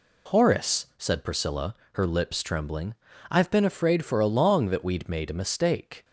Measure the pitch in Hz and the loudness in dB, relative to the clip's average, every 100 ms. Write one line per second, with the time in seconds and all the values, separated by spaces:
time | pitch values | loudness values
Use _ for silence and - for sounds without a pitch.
0 | _ _ - 202 240 110 - - - _ | _ _ 0 4 6 4 0 -4 -4 _
1 | - 82 - 76 - 71 78 - _ - | -2 -2 -2 -4 -4 -2 -6 -8 _ -2
2 | 90 85 85 - - 82 73 78 92 113 | 0 0 -2 -4 -4 -4 -4 -6 -6 -10
3 | _ - - 170 185 208 202 - 165 170 | _ -20 -2 0 2 2 0 0 0 0
4 | 151 113 107 113 175 196 104 92 90 87 | 0 0 2 2 2 2 0 -2 -2 -4
5 | - 80 78 80 95 - 170 - - - | -4 -6 -4 -4 -4 -2 -2 -2 -8 -20
6 | _ | _